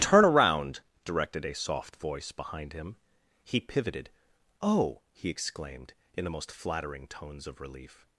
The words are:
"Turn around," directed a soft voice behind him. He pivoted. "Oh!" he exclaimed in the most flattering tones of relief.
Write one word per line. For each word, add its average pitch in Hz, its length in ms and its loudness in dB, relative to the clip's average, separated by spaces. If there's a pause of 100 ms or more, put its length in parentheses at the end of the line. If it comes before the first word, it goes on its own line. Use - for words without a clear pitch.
"Turn 208 240 10
around," 85 560 6 (240)
directed 80 400 -2
a 73 100 -6
soft - 440 -6
voice 71 340 -8
behind 76 400 -10
him. 82 240 -10 (480)
He 123 160 0
pivoted. 90 500 -4 (520)
"Oh!" 151 400 2 (100)
he - 160 -8
exclaimed 69 640 -8 (220)
in 90 100 -4
the 85 100 -4
most 76 200 -10
flattering 73 520 -6
tones 73 400 -14
of 71 140 -12
relief. 65 480 -16 (100)